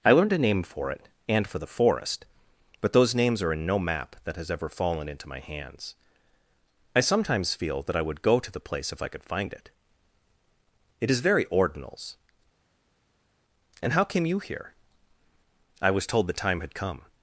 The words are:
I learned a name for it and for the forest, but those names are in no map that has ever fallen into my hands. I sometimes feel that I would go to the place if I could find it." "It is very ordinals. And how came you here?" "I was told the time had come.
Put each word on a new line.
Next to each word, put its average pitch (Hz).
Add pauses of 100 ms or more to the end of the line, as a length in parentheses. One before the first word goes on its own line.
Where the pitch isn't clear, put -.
I 117
learned 185
a 175
name 104
for 67
it - (200)
and 107
for -
the 78
forest, - (560)
but 107
those 123
names 120
are 82
in 78
no 98
map 82
that 80
has 85
ever 82
fallen 82
into 71
my 65
hands. 67 (1000)
I 127
sometimes 131
feel 80
that 82
I 82
would 78
go 117
to -
the -
place -
if -
I -
could 78
find 92
it." - (1300)
"It 117
is 123
very 165
ordinals. 76 (1700)
And -
how 185
came 170
you 185
here?" - (1040)
"I 95
was 95
told 107
the 85
time 90
had 78
come. 92 (140)